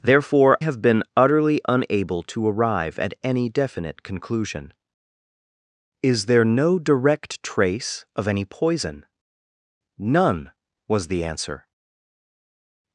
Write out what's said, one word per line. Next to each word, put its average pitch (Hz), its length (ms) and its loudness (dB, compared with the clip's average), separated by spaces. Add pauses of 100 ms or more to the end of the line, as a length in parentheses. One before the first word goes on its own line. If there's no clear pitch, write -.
Therefore 135 560 4
have 143 240 -6
been 110 220 4 (120)
utterly 151 520 2
unable 98 560 -2
to 110 240 -4
arrive 101 520 -2
at 98 140 -4 (100)
any 123 240 -2
definite 113 540 -6
conclusion." 95 720 -8 (1300)
"Is 117 240 0
there 117 180 4
no 143 340 2
direct 147 640 0
trace - 600 -2 (100)
of 104 140 -4
any 101 160 -2
poison?" 98 600 -4 (920)
"None," 107 540 -2 (340)
was 101 220 -2
the 87 160 -2
answer. 80 420 -8 (1300)